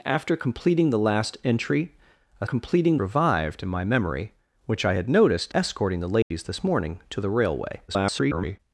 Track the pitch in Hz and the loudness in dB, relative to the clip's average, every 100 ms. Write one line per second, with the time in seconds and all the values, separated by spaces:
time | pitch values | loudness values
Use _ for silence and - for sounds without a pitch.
0 | 135 147 - 165 127 - - 170 165 113 | 0 -2 0 0 -2 0 2 4 4 4
1 | 107 104 110 - 131 117 - 147 170 _ | 4 2 0 -4 0 0 0 -2 -2 _
2 | _ _ _ _ 101 120 - 180 170 156 | _ _ _ _ -4 -4 0 2 4 2
3 | 98 131 165 87 78 - 90 90 95 123 | 2 2 2 2 -2 -4 -6 -4 0 0
4 | 90 69 107 _ _ _ - 110 104 95 | 0 -4 -6 _ _ _ -6 -2 0 0
5 | 98 180 190 87 - 185 185 - 98 90 | 2 4 4 2 0 -2 -2 -2 -2 -2
6 | 87 110 113 - - - 185 151 80 87 | 0 0 0 -4 -6 -4 -2 0 -2 -8
7 | _ - 98 113 104 67 - - - 101 | _ -6 -2 0 0 0 -6 -10 -4 0
8 | 98 - 139 85 95 98 _ | 0 0 0 0 -4 -8 _